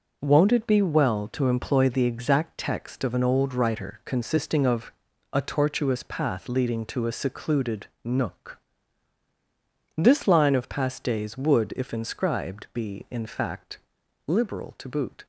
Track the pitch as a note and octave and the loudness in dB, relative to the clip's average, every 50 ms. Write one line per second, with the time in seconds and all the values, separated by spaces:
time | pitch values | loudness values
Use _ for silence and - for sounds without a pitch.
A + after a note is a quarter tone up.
0 | _ _ _ _ - C#3+ C#3+ D3+ F#3 G#3 A#3+ A#3 - - G#3+ G#3 G3+ F3 C#3+ D#3 | _ _ _ _ 2 6 6 6 8 6 4 2 4 2 2 2 2 4 4 4
1 | C#3+ B2 A2 G#2 G#2 G2+ - - C#3 B2+ B2 B2 - - C#3 C3+ C3 C3 A#2+ C3 | 4 4 2 0 -4 -6 -4 0 0 2 2 0 0 0 2 2 2 2 2 0
2 | B2 B2 A#2 A#2 A#2+ C#3+ C#3 D3 D#3+ _ _ - - - A#2 - _ - - - | 0 0 -2 -4 0 0 2 0 0 _ _ -10 -6 -4 -6 -6 _ -14 -10 -6
3 | - A#2+ A2+ B2+ B2+ B2+ C3 C3+ C3+ C3+ B2+ B2 A#2+ A2+ A2+ - F#2+ D#2+ - - | -4 -2 0 0 0 2 2 0 0 -2 0 0 0 0 0 -4 -6 -10 -12 -14
4 | _ - C3 B2 A#2 - - D3 - - - D3 C#3 B2+ A#2+ A2+ - - _ _ | _ -4 -4 -4 -2 0 -2 -2 0 0 0 2 2 2 2 0 -4 -12 _ _
5 | _ _ _ _ _ _ - C#3 C3 - - - C#3+ D3 - - D3 C3+ B2+ - | _ _ _ _ _ _ -4 -4 -4 -2 -2 0 0 0 0 -2 0 0 -2 -2
6 | - _ - - D#3 B2 F#2+ F#2 - - B2 C3 B2+ A#2+ A#2 A2+ A2 - - B2 | -4 _ -6 -4 -4 -2 -4 -6 -6 -2 0 0 0 0 -2 -4 -4 -4 -4 -2
7 | A#2 A#2 A2+ - - C3+ - - - - D3+ C#3+ B2+ A#2 A2 G2+ - - _ _ | -2 -2 -4 -4 -6 -6 -6 -4 -4 -2 0 0 0 -2 -4 -6 -8 -16 _ _
8 | _ A#2+ B2 C3 B2+ - - _ _ - - _ _ _ _ _ _ _ _ _ | _ -2 0 0 0 -2 -6 _ _ -20 -20 _ _ _ _ _ _ _ _ _
9 | _ _ _ _ _ _ _ _ _ _ _ _ _ _ _ _ _ _ _ - | _ _ _ _ _ _ _ _ _ _ _ _ _ _ _ _ _ _ _ 4
10 | E3 A3 C#4+ C#4+ - G#3+ F3+ D#3+ D3+ C#3+ C#3 C3 B2 _ - C3+ C3+ C3 - - | 6 6 6 6 4 4 4 6 6 4 4 2 0 _ -4 -2 -2 -2 -4 -4
11 | _ C3 A2+ G#2+ G#2+ G#2+ - C3 C3+ D#3 C#3+ A#2+ A2 - - - B2+ - - A2+ | _ -2 -2 -2 -4 -6 -8 -4 2 4 4 4 2 0 -4 -6 -6 -4 -4 -6
12 | A2+ - - - - E3+ C3 G2+ C#2+ D#2 G2 A2 - _ _ A#2+ A2+ G#2 G2 - | -6 -6 -4 -2 -2 -2 0 -2 -4 -6 -8 -10 -16 _ _ -6 -6 -4 -6 -10
13 | - _ - A#2 A2+ - - - A#2+ F2+ F2 - _ _ - - _ _ _ _ | -10 _ -6 -6 -6 -6 -4 -4 -4 -4 -4 -10 _ _ -20 -20 _ _ _ _
14 | _ _ _ _ _ - E3 G#3+ A#3+ - G#2 F#2 - E2+ - - - C3 B2 D3 | _ _ _ _ _ -2 0 0 0 -2 -4 -8 -8 -10 -12 -12 -14 -6 -4 -4
15 | C3 - _ - - | -4 -4 _ -16 -20